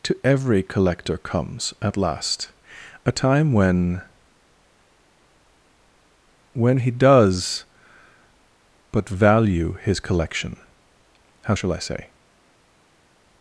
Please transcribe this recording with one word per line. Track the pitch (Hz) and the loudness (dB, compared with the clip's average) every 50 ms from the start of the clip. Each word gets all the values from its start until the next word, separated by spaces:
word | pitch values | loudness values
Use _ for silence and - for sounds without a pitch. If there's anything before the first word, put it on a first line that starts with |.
| - | -4
To | - - - - | -6 -6 -2 0
every | 127 139 135 135 127 110 95 92 | 0 0 0 0 0 0 0 0
collector | - - 104 95 90 85 - - - 82 | -2 -2 0 0 0 0 -2 -6 -6 -6
comes, | - _ - - 87 67 - - - - - - _ | -6 _ -6 -4 -4 -4 -6 -10 -10 -10 -10 -8 _
at | 110 104 - | -6 -4 -2
last, | 101 95 82 69 - - - - - - - _ _ _ - - - - - - - _ | -2 -4 -4 -4 -6 -6 -8 -8 -8 -10 -16 _ _ _ -20 -20 -20 -20 -20 -20 -6 _
a | - | -6
time | - - - 131 135 143 156 151 123 | -4 -2 0 0 2 2 2 2 2
when | 104 95 92 90 90 90 87 87 90 - - _ _ _ _ _ _ _ _ _ _ _ _ _ _ _ _ _ _ _ _ _ _ _ _ _ _ _ _ _ _ _ _ _ _ _ _ _ _ _ _ _ _ _ _ _ _ _ _ _ | 2 4 4 2 2 0 -2 -4 -6 -10 -16 _ _ _ _ _ _ _ _ _ _ _ _ _ _ _ _ _ _ _ _ _ _ _ _ _ _ _ _ _ _ _ _ _ _ _ _ _ _ _ _ _ _ _ _ _ _ _ _ _
when | 127 113 123 131 131 | -2 0 2 2 2
he | 117 127 | 0 -2
does | 120 123 131 135 139 127 107 95 92 92 - - - - - _ _ _ _ _ - - - _ _ _ _ _ _ _ _ _ _ _ _ _ _ _ _ _ | 0 4 6 6 8 8 6 6 4 0 -4 -6 -10 -10 -12 _ _ _ _ _ -20 -20 -20 _ _ _ _ _ _ _ _ _ _ _ _ _ _ _ _ _
but | - 104 95 | -4 -4 -4
value | - 92 90 107 104 107 113 113 104 90 85 82 85 90 - | -4 -2 2 4 4 6 4 4 2 0 0 -2 -4 -6 -6
his | - 107 92 - | -4 -4 -4 -4
collection | - - 95 85 80 - - - - - - - - _ _ _ _ _ _ _ _ _ _ _ _ _ _ _ - | -2 -2 -2 -2 -2 -2 -6 -10 -10 -10 -12 -16 -20 _ _ _ _ _ _ _ _ _ _ _ _ _ _ _ -4
how | - | -4
shall | 104 - - 92 | -4 -2 -2 -6
I | 82 - | -6 -6
say? | - - - - - - _ _ _ _ _ _ _ _ _ _ _ _ _ _ _ _ _ _ _ _ _ _ _ _ _ _ | -8 -10 -10 -12 -12 -16 _ _ _ _ _ _ _ _ _ _ _ _ _ _ _ _ _ _ _ _ _ _ _ _ _ _